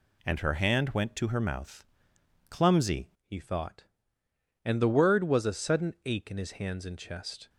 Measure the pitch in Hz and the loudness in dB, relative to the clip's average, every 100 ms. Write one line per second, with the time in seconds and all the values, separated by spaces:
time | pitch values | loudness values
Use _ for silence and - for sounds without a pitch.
0 | _ _ - 80 80 73 95 120 139 107 | _ _ -4 -2 -2 0 0 2 0 -2
1 | 104 - 113 117 104 65 67 - _ _ | -4 -4 -2 0 -2 -4 -10 -18 _ _
2 | _ _ _ _ _ - 175 175 113 69 | _ _ _ _ _ 2 6 6 4 -2
3 | - _ _ 95 - 87 80 - _ _ | -4 _ _ -12 -4 -4 -4 -12 _ _
4 | _ _ _ _ _ _ 117 117 117 123 | _ _ _ _ _ _ -4 2 4 6
5 | 175 202 175 131 110 98 - 160 170 - | 4 4 2 2 2 -4 -2 0 0 -6
6 | 131 110 - 98 92 - 98 92 92 90 | -4 -4 -4 -6 -6 -6 -6 -6 -8 -10
7 | - 90 - - - | -10 -10 -10 -14 -18